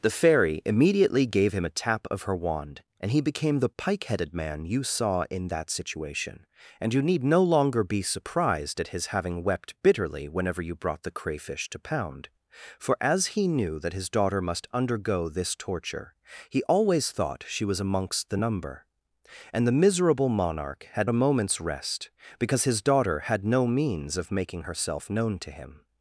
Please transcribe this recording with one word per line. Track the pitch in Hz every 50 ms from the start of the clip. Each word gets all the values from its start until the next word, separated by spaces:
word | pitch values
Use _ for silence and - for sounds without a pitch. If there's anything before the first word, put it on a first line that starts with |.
The | - 110
Fairy | - - - 165 160 131 95 80 78 78 _
immediately | - 107 110 147 190 202 196 190 - - 135 135
gave | 117 101 101 98 104 104
him | 98 85
a | 80
tap | _ - - 117 110 110 - -
of | - 95 -
her | - 95
wand, | 87 85 85 80 76 73 73 69 - _ _ _ _
and | - 104
he | 123 151
became | 139 151 143 - 156 156 147 143
the | 123 117
pike | _ - - - 208 196 -
headed | - 113 87 85 71 82
man | 85 78 78 76 76 78
you | 85 110 135
saw | 131 - - - 120 104 92 90 85 -
in | 92 92 90 90
that | 85 80 80 -
situation; | - - 82 - - 80 78 73 71 - - - - - - _ _ _ - - - _
and | - 113
you | 113 135 139
need | 165 185 151 123
no | 139 156 180 190
longer | 175 165 151 139 143 123 117 104
be | 90 107 101
surprised | 95 - - - _ - - 170 175 131 87 76 73 73 - -
at | 82
his | - - 87 - - -
having | 98 87 90 87 87 85
wept | 98 92 - - - - _ -
bitterly | 190 196 - 95 76 76 69 71
whenever | 73 78 90 92 92 90 92
you | 87 82 85
brought | 78 - 87 76 - -
the | 87 _
crayfish | - - 87 76 73 - - 67 - - -
to | - -
pound, | _ - 156 143 104 78 67 67 67 - _ _ _ _ - - - - - _
for | - - 131 _
as | - 135 165 190 190 - -
he | 214 202
knew | 180 160 135 104 82 78
that | 78 78 87 85
his | 95 92 -
daughter | - 110 101 95 95 98
must | 92 87 87 - - _ -
undergo | 123 131 120 120 107 95 113 101 90 85 82
this | 76 90 90 - -
torture, | - - - 92 80 - - - 69 - - _ _ _ - - - - _
he | - 131 -
always | - 165 196 220 202 180 156 127 -
thought | - - 92 71 64 - -
she | - - - 107
was | 101 98 90
amongst | 101 95 98 95 95 90 - - - _
the | 104 101
number; | 110 117 110 92 82 69 65 - _ _ _ _ _ _ _ _ _ - - - - -
and | - 117 120 120
the | 120 143
miserable | 185 202 190 175 180 170 147 123 139 127
Monarch | 113 101 90 85 80 78 73 69 71 _ - -
had | - 104 104 113
a | 117 117 131
moment's | 143 143 123 104 92 - -
rest, | 82 82 73 67 - - - - - - _ _ - - -
because | _ 123 104 135 123 -
his | 135 117 107 _
daughter | 139 139 135 123 98 78 76 -
had | - 113 104 98
no | 107 120 131 123
means | 120 120 135 156 143 98 78 71 73 78
of | 90 85 -
making | 98 95 92 - - 85
herself | 78 90 82 - - - 76 73 - -
known | 98 110 113 113 101 87
to | - -
him. | 71 - 65 67 73 76 _ _ _ _